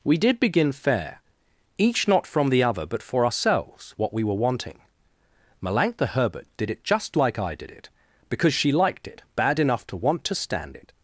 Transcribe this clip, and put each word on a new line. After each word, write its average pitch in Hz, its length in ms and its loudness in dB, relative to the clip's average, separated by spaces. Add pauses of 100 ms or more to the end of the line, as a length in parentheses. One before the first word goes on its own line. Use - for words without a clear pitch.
We 147 140 4
did 240 220 2
begin 165 320 4
fair, 117 500 -2 (560)
each 233 300 2
not 196 180 4
from 143 240 0
the 127 140 4
other 95 220 0
but 110 180 -6
for 123 220 0
ourselves, - 760 -2
what 110 160 -2
we 113 100 0
were 104 100 0
wanting. 120 440 -2 (840)
Melanctha 123 460 -2
Herbert 107 480 -4
did 107 140 -4
it - 120 -6
just - 340 -2
like 131 220 2
I 87 160 -4
did 71 160 -12
it, - 200 -20 (400)
because 156 240 2
she - 180 0
liked 170 360 0
it - 140 -18 (140)
bad 139 240 0
enough 131 280 0
to 98 100 -10
want 139 280 -2
to - 80 -4
stand 71 460 -6
it. - 160 -20 (120)